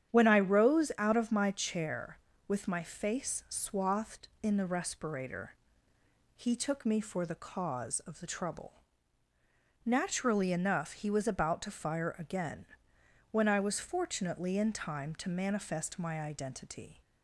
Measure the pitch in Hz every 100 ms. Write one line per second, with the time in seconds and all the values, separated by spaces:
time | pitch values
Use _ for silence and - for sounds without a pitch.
0 | _ 233 226 208 185 202 233 320 294 -
1 | 208 226 220 208 202 196 - 175 156 120
2 | - - _ _ - 202 - 175 160 -
3 | 208 254 - - - - - 202 190 202
4 | 220 - - _ 220 202 185 175 160 -
5 | 156 139 131 92 - - _ _ _ _
6 | _ _ _ _ 247 240 - 277 220 214
7 | 208 185 170 165 - - 170 127 117 -
8 | - 156 - - 175 - - _ _ _
9 | _ _ _ _ _ _ _ _ 226 254
10 | 381 - 254 208 185 175 190 170 156 -
11 | 208 208 208 190 156 175 208 - 156 165
12 | 165 - 160 185 156 - - - _ _
13 | _ _ _ 220 214 202 202 - - 359
14 | 359 - 180 156 180 196 220 208 - 147
15 | 143 160 185 175 196 202 - 160 - -
16 | 165 160 151 147 135 127 - - 104 -
17 | _ _